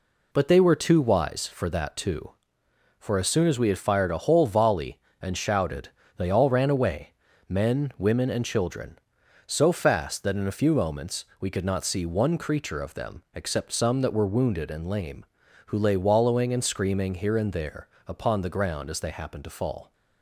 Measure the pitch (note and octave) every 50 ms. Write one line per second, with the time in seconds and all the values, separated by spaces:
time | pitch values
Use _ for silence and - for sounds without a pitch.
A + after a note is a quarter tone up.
0 | _ _ _ _ _ _ _ C#3+ C#3 - F3+ F#3 F#3 F3 D#3 - - - E3 D#3+
1 | C3+ A2+ G2+ F2+ D2+ - - - - - - - G2 F2 D#2+ E2 D#2 - _ -
2 | - G2+ D#2+ C2 - - _ _ _ _ _ _ _ _ _ _ _ _ _ _
3 | - - G#2+ F#2+ F#2+ - - D#3 E3 E3+ C#3+ A#2 A#2+ G#2+ F#2+ - - - G2+ G2
4 | F#2+ F2 E2 D#2+ - - D#3+ E3+ D#3+ A2 F#2+ G#2+ A2 A2+ G#2 E2 C#2+ B1 - _
5 | _ _ _ _ - F#2 F#2 - - - G#2 G2 F#2 D#2+ - C#2+ - - _ _
6 | _ _ _ - F#2 F2 F#2+ A2+ C#3 C#3 B2+ B2+ C3+ C#3 C#3+ C3 B2+ G2 D2+ -
7 | - - _ _ _ _ _ _ _ _ F#2 F#2+ G#2+ A#2 B2 C#3 D3 C3 - -
8 | F2+ G#2 A2+ B2 B2+ C3 - A#2+ A#2 - - A2+ F2+ E2 - G#1 A#1+ - - _
9 | _ _ _ _ _ _ _ _ _ - - - C#3+ F3 F3 - - D3+ A#2+ E2
10 | C#2+ - - - - G2+ F#2+ G2+ G2 G2 - - C3+ D#3 D#3+ B2+ F2+ D#2+ D2 C#2+
11 | C#2+ - - - - _ _ _ F#2+ F#2+ - F#2+ F2 F#2+ F#2+ E2 - - - G2
12 | E2+ E2+ E2 G2 A#2+ D#3 E3+ D#3 - - D3+ D3 - - D#2+ C#2+ C#2+ - - -
13 | A#1+ G#1+ G#1 - _ _ _ F2 - - - G#2+ - - - - A#2 A#2 B2 C3+
14 | B2+ A#2 - A2 G#2+ G2 G2 A#2+ C3 B2 G2 E2+ D2+ C#2+ D#2 D#2 E2 F2+ G2+ G#2
15 | F2+ D2 C2+ C2+ - _ _ _ _ _ _ - _ - - G#2+ G#2 G#2 G2+ F#2
16 | F2+ G2+ G#2 A2+ A#2+ B2 A#2+ A#2+ B2 B2 B2 B2 - - - - G2+ F#2+ G2 G2
17 | F#2+ F#2+ F#2 E2+ G#2 G#2 A2 A2+ G#2+ G#2 F2 F2 D2+ C#2+ - - - _ _ _
18 | _ - F#2+ - - B2 G#2+ G2 F2+ F2+ D#2+ F#2+ G2+ F#2 D#2 D2 C#2 C#2+ D#2 -
19 | - D#2+ - - D#2 D2+ - D2+ D2 D#2+ - - G2 D#2 - - - _ _ _
20 | _ _ _ _